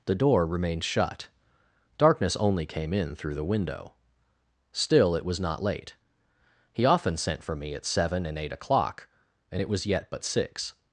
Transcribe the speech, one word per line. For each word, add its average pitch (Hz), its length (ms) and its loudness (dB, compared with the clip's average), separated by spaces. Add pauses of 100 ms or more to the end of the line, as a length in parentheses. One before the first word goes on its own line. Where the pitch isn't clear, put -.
The 95 100 2
door 110 300 4
remained 85 380 -2
shut; - 460 -2 (680)
darkness 147 400 4
only 98 280 2
came 80 280 -6
in 80 220 -2
through 73 200 -6
the 76 80 -4
window. 92 500 -4 (760)
Still 101 440 4
it 82 100 -4
was 87 140 -2
not 82 220 -2
late; - 340 -4 (800)
he 117 120 2
often 131 320 2
sent - 260 -4
for 80 120 -4
me 73 180 -6
at 71 120 -10
seven 90 400 0
and 78 120 -6
eight 76 140 -6
o'clock, - 560 -2 (440)
and 90 100 -2
it 95 100 -2
was 101 180 -2
yet 92 240 0
but - 120 -8
six. - 500 -4 (200)